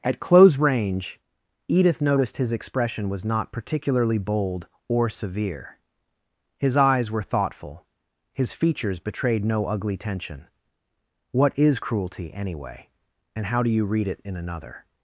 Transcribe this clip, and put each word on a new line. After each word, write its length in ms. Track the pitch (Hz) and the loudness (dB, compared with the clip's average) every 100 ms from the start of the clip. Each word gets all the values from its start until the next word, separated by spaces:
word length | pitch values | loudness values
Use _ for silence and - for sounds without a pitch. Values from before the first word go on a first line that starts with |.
At 160 | 127 127 | -4 -4
close 380 | - 175 190 139 | 6 10 10 8
range, 600 | 147 127 101 95 - - _ _ _ _ - | 2 2 0 -2 -6 -14 _ _ _ _ 0
Edith 340 | 175 180 156 | 4 4 2
noticed 360 | 147 139 127 - | 2 2 0 -2
his 140 | 120 | -2
expression 560 | 117 - 131 120 - 101 | -2 -4 -2 -2 -2 -4
was 160 | 98 | -4
not 280 | 107 113 - | -2 -2 -2
particularly 680 | - - 151 - 123 117 110 | -8 -4 -4 0 0 2 0
bold 500 | 95 107 95 90 - _ - | 0 -2 -2 -4 -10 _ -2
or 220 | 120 117 | 0 0
severe. 680 | - 98 95 104 73 - - _ _ _ _ _ _ _ _ | -2 -4 -4 -4 -6 -12 -20 _ _ _ _ _ _ _ _
His 180 | 135 | 0
eyes 360 | 131 135 131 113 | 4 4 2 0
were 120 | 110 | -4
thoughtful, 600 | - 110 95 - 76 76 _ _ _ _ _ | -2 -2 -2 -6 -14 -16 _ _ _ _ _
his 200 | - 127 | -4 -4
features 460 | - 165 - 107 90 | 0 -2 0 -4 -4
betrayed 460 | - - 127 113 | -6 -4 -2 0
no 220 | 107 110 92 | 0 -2 -2
ugly 300 | 104 107 98 | -2 -4 -4
tension. 500 | 107 95 - 71 - _ _ _ _ _ _ _ _ | -6 -6 -8 -14 -16 _ _ _ _ _ _ _ _
What 260 | 123 123 - | 0 0 2
is 220 | 151 135 | 2 2
cruelty 560 | - 110 90 - 85 | -2 -4 -4 -8 -10
anyway, 560 | 98 98 78 65 60 - _ _ _ _ 110 | -6 -6 -6 -10 -14 -20 _ _ _ _ -8
and 120 | 101 | -2
how 140 | 120 | 0
do 80 | 120 | 2
you 160 | 110 101 | 2 2
read 220 | 110 95 | 0 -2
it 140 | 85 | -4
in 120 | 101 92 | -6 -6
another? 500 | 85 85 58 - _ _ | -6 -8 -10 -16 _ _